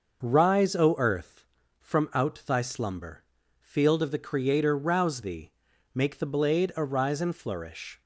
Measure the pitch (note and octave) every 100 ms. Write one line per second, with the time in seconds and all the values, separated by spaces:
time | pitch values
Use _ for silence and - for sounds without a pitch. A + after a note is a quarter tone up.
0 | _ _ A#2+ C#3 F3+ G3 G3 F3+ D#3+ D#3+
1 | A#2+ F2+ - - _ _ _ _ _ D#3
2 | D3+ C3+ C#3+ - - B2+ B2 - A2 F#2
3 | E2+ D#2+ _ _ _ _ _ D3+ D3 D#3+
4 | D3+ D3 - C#3+ C3 D3 D3+ C#3+ D3+ F3+
5 | F3+ B2+ G2 E2+ D#2 _ _ _ _ B2+
6 | C#3 - D3+ C#3+ D3 E3 F#3 D#3+ C#3+ C3
7 | C3+ D3 F3 E3 A#2+ F2+ E2 - - -